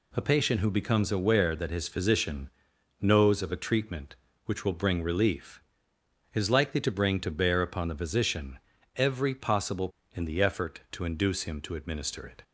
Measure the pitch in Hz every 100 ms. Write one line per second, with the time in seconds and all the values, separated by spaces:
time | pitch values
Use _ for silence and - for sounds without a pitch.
0 | _ - - 147 - 113 104 98 - 110
1 | 95 98 98 110 85 80 82 85 - -
2 | 92 107 - 71 67 _ _ _ _ _
3 | 101 104 104 101 87 90 - 113 107 82
4 | 71 - _ _ - 107 101 82 101 87
5 | 82 87 110 78 - - _ _ _ _
6 | _ _ _ 110 98 127 143 147 - 95
7 | 98 95 92 78 90 90 87 92 85 73
8 | 82 104 110 - 69 67 _ _ _ -
9 | 135 127 139 131 - 104 - 95 92 _
10 | _ 92 82 80 98 - 85 - _ -
11 | 85 80 98 90 - 76 - 82 76 76
12 | 71 - 64 - _